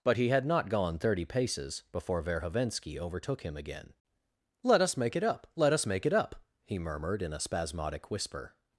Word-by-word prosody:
But 120 -2 +5
he 120 -1 +3
had 135 0 +4
not 165 +1 +2
gone 90 -7 +1
thirty 95 -2 +1
paces 110 - -2
before 85 -3 -2
Verhovensky 90 - -2
overtook 90 +10 -5
him 85 -3 -6
again. 75 0 -10 0.7
"Let 235 -6 +8
us 185 -3 +4
make 120 -2 0
it 170 - +1
up; 225 - 0
let 150 -3 +6
us 155 0 +3
make 95 -3 -1
it - - +4
up!" - - +3 0.3
he 100 - -5
murmured 80 +5 -4
in 80 -4 -4
a 75 - -8
spasmodic - - -4
whisper. - - -5
100 Hz, 190 wpm, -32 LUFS, 85-130 Hz, 0.7 s, Let